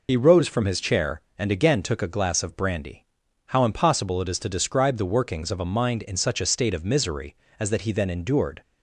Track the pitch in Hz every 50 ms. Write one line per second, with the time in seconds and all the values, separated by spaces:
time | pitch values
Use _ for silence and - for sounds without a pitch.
0 | _ - 127 120 120 156 180 175 151 - - 123 107 98 92 - - - 127 95
1 | 78 71 69 - _ _ _ - 101 101 101 92 143 160 147 101 85 - 120 -
2 | 104 87 - 101 98 90 85 - - 87 - - 95 95 90 80 71 71 - -
3 | _ _ _ _ _ _ _ _ _ - - 131 127 113 104 - - 165 143 -
4 | - 95 92 90 92 90 90 - - 101 92 90 - - - 135 131 139 131 107
5 | 101 90 101 123 123 - - 78 82 - 98 90 87 87 95 113 123 123 120 110
6 | - - 95 90 - 127 - - 92 - - - 135 110 92 78 80 98 127 147
7 | 113 90 76 69 67 73 _ _ _ _ _ _ 110 98 110 104 - 110 95 107
8 | 98 92 87 87 85 117 139 143 95 71 73 - _ _ _ _